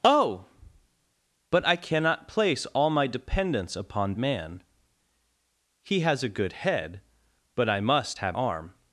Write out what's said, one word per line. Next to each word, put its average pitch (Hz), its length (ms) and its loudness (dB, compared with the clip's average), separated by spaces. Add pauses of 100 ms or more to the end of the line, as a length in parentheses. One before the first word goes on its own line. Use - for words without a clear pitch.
Oh! 196 420 4 (1040)
but 175 180 2
I 175 80 4
cannot 160 520 0
place 196 400 0
all 147 220 2
my 147 180 2
dependence 127 680 -2
upon 98 420 -4
man; 92 460 -4 (1160)
he 190 200 0
has 151 220 2
a 127 60 -2
good 95 240 -2
head, 92 480 -4 (540)
but 117 140 2
I 101 100 2
must 127 400 0
have 92 200 -4
arm!" 90 440 -6 (180)